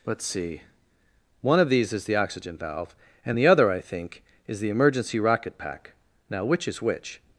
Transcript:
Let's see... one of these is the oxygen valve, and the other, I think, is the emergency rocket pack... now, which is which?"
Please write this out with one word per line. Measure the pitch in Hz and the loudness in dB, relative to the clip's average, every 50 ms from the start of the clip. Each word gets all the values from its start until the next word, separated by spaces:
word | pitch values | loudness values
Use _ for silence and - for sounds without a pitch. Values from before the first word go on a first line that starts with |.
| _ | _
Let's | 113 113 - - | -6 -6 -6 -6
see... | - - 98 87 85 80 - - _ _ _ _ _ _ _ _ _ _ _ _ _ _ _ | -6 -4 -4 -4 -6 -8 -10 -14 _ _ _ _ _ _ _ _ _ _ _ _ _ _ _
one | - 127 156 180 | 2 4 4 4
of | 180 135 | 4 4
these | 131 127 113 95 113 | 4 2 2 0 -2
is | 101 - | -6 -2
the | - 107 | 0 0
oxygen | 104 101 95 - 90 - 90 82 | 0 0 -2 -4 -10 -10 -12 -10
valve, | 80 87 78 76 80 87 - - _ - - _ _ _ | -10 -10 -8 -6 -8 -8 -10 -12 _ -20 -20 _ _ _
and | 120 117 | -4 0
the | 117 131 | 4 6
other, | 160 175 151 123 101 | 6 8 8 6 4
I | 92 92 | 4 -2
think, | - - 95 90 85 87 - - _ _ _ _ _ - | -4 -8 -8 -8 -8 -10 -14 -18 _ _ _ _ _ -10
is | 113 98 | -8 -4
the | 107 107 | -4 -2
emergency | 101 117 139 147 131 127 110 - - 113 | 0 4 4 4 4 2 -4 -2 -2 0
rocket | 104 113 117 107 - 92 - - | 2 2 2 2 -2 -10 -12 -10
pack... | - 76 71 - _ - _ _ _ _ _ _ _ _ | -10 -10 -10 -10 _ -20 _ _ _ _ _ _ _ _
now, | 104 95 98 | -6 -4 0
which | 120 165 175 - | -2 -2 -2 -2
is | - 95 - | -8 -8 -4
which?" | 110 113 87 - - - - - _ _ _ | -4 -4 -4 -4 -8 -16 -18 -18 _ _ _